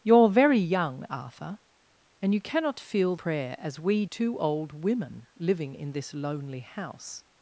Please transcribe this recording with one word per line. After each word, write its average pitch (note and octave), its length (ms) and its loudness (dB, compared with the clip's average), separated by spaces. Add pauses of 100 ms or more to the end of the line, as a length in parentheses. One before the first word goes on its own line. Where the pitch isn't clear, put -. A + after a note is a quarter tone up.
"You're A3+ 260 8
very B3+ 300 6
young, E3 500 0
Arthur, C#3 500 -10 (600)
and G3 120 0
you G#3 80 0
cannot D#4 380 -4
feel F#3 380 0
prayer C#3+ 420 -4
as D3 200 -8
we G#3 300 0
two A#3 300 -4
old D3+ 440 -2
women E3+ 440 -4 (120)
living E3 340 -2
in C#3+ 200 -8
this C#3+ 200 -8
lonely C#3+ 460 -6
house. - 640 -14 (180)